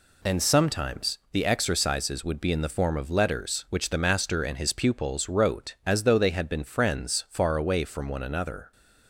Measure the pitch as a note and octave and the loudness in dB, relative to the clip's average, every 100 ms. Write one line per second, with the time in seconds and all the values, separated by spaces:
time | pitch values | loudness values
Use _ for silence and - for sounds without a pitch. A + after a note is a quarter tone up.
0 | _ _ G2 F#2 - D3 D#3 - C2+ A#1+ | _ _ -2 0 4 4 4 -2 -6 -4
1 | - - _ G2 D#2+ A#2 - E2+ D2+ C#2+ | -6 -8 _ -2 2 0 0 0 0 0
2 | - C#2 E2 D2 F2 D#2+ D#2 - F2 D#2 | -2 -4 -4 -2 0 0 -2 0 0 0
3 | C#2 F2+ G#2 C#2 - - - F2+ - F2 | 0 0 2 0 -4 -8 -4 -4 -2 0
4 | F2 F#2+ - E2+ C2+ C#2+ D2+ - B2 A#2 | 0 0 0 -2 -2 -2 -4 0 0 0
5 | C#2 C#2 - F#2+ G#2 A1 - - F#2 G#2 | -4 -4 -2 2 2 2 -10 -8 0 2
6 | A2+ A2 G2 F2 D#2+ D#2+ C#2+ - A#2 D2 | 6 6 4 2 -2 -4 -4 0 0 0
7 | - - - - F2 D#2 D#2+ F#2 D2 - | -4 -6 -4 0 2 2 2 0 -2 -6
8 | C#2 C#2 B1+ D#2 F2+ G#1 - _ _ _ | -6 -6 -4 -4 -4 -8 -14 _ _ _